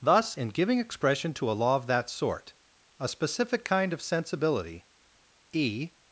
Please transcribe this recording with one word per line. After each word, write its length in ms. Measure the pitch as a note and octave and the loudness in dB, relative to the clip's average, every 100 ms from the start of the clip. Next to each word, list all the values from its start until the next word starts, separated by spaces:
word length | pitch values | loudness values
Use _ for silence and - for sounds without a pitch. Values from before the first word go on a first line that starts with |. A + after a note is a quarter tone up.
Thus 360 | A#2+ G3+ A3+ - | 6 4 4 -4
in 140 | A#2 | -4
giving 300 | G#2 F#3 B3 | 0 2 0
expression 540 | A#3 - C#3 C#3 - - | -2 0 2 2 -2 -2
to 140 | A#2+ | -2
a 40 | |
law 220 | G#2+ A#2+ C3+ | 2 2 2
of 100 | A#2+ | 2
that 220 | B2 A#2+ | 0 0
sort, 440 | - C3 E2+ - - _ _ _ _ | -4 -2 -2 -10 -20 _ _ _ _
a 80 | C3 | -6
specific 560 | - D#3+ - A#3+ A#3+ - | -2 -4 -2 -2 -2 0
kind 260 | F#3+ F#3+ | 0 0
of 100 | E3 | -4
sensibility, 840 | - E3 D#3+ D3+ D#3 B2+ E2+ E2+ _ _ _ _ _ _ _ | -2 -4 -4 -2 0 0 -4 -12 _ _ _ _ _ _ _
e. 400 | D#3+ C3+ G#2+ D#3+ _ _ | 0 0 -2 -8 _ _